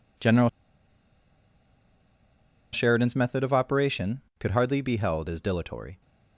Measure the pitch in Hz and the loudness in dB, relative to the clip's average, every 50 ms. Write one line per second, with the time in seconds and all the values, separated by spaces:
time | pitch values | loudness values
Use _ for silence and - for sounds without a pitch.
0 | _ _ _ _ - 117 113 123 120 117 _ _ _ _ _ _ _ _ _ _ | _ _ _ _ 2 4 6 6 4 2 _ _ _ _ _ _ _ _ _ _
1 | _ _ _ _ _ _ _ _ _ _ _ _ _ _ _ _ _ _ _ _ | _ _ _ _ _ _ _ _ _ _ _ _ _ _ _ _ _ _ _ _
2 | _ _ _ _ _ _ _ _ _ _ _ _ _ _ - - 127 120 120 117 | _ _ _ _ _ _ _ _ _ _ _ _ _ _ -6 0 2 2 4 4
3 | 123 123 - 135 123 123 - 131 131 131 139 127 127 - 139 139 143 139 - - | 2 0 2 0 -2 0 0 -4 -2 0 0 0 0 0 0 0 0 0 -2 -2
4 | 90 95 120 135 _ _ _ _ - 101 98 120 123 123 139 139 131 131 120 104 | -4 -4 -6 -8 _ _ _ _ -4 -2 2 2 2 2 0 -4 -2 -2 -2 -2
5 | 110 92 82 78 80 85 85 80 - 104 92 85 80 - - 57 53 65 90 _ | 0 -2 -2 -2 -4 -6 -8 -4 -4 -4 -4 -4 -6 -8 -12 -12 -12 -14 -16 _
6 | _ _ _ _ _ _ _ | _ _ _ _ _ _ _